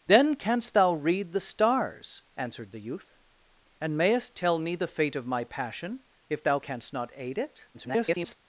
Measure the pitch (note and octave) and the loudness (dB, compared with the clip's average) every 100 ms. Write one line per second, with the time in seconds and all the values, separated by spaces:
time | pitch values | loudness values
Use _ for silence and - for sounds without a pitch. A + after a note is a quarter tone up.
0 | - G#3+ D4 C#4+ G#3 A#3+ - G#3 F#3 D#3+ | 8 6 6 2 0 0 2 4 4 4
1 | D3 F#3 F3+ F#3 - - A3 C4 D#3+ G#2+ | 2 0 -2 -4 -4 2 4 4 0 -6
2 | - - _ - B2 A#2+ G#2 A2 G#2+ E3+ | -12 -14 _ -8 -8 -8 -12 -12 -10 -10
3 | - _ _ _ _ _ _ _ D#3+ D3+ | -12 _ _ _ _ _ _ _ -4 2
4 | F3+ A#3+ - - F3 E3+ E3 E3+ F3+ - | 2 2 -2 -2 0 2 -2 -4 -4 0
5 | D3+ C3+ A#2+ B2 A#2+ - A#2+ - F3 C4 | 0 0 -4 -4 -4 -6 -8 -8 -10 -10
6 | _ _ _ D3 D3+ C#3+ - B2 - C3+ | _ _ _ -2 0 0 -2 -6 -4 -4
7 | A#2+ - B2+ C#3+ D4 - - - A#2+ A3+ | -8 -8 -6 -4 -6 -8 -20 -16 -4 -2
8 | A3 F3 E3+ - | 0 -2 -4 -8